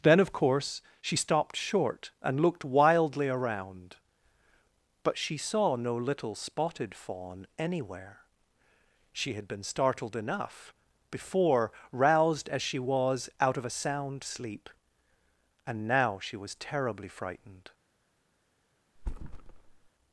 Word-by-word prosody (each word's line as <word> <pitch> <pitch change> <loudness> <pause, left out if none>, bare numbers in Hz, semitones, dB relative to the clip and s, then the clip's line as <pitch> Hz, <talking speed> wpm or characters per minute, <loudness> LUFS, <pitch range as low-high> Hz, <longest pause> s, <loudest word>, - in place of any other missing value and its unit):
Then, 160 +2 +10
of 195 - +4
course, 140 +2 +1 0.2
she - - -2
stopped - - +2
short - - 0
and 135 +1 -1
looked 170 -1 +3
wildly 145 0 +5
around. 95 -8 -4 1.1
But - - 0
she 155 - -2
saw 200 0 +2
no 120 0 -2
little 120 -4 -3
spotted - - -4
fawn 90 +1 -11
anywhere. 115 - -6 0.9
She - - -2
had 105 -2 -10
been 100 - -8
startled 130 +4 0
enough, - - -6 0.4
before, 155 - +2 0.2
roused 155 +3 +5
as 135 -1 -2
she 140 - -1
was 130 0 0
out 130 -1 +4
of 135 - -5
a 125 - -5
sound 140 -1 -4
sleep. 115 -4 -8 1.0
And 110 -1 -6
now 125 -5 +3
she 115 - -7
was 100 -1 -10
terribly 115 -9 -4
frightened. 95 +1 -12
130 Hz, 115 wpm, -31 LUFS, 105-145 Hz, 1.1 s, Then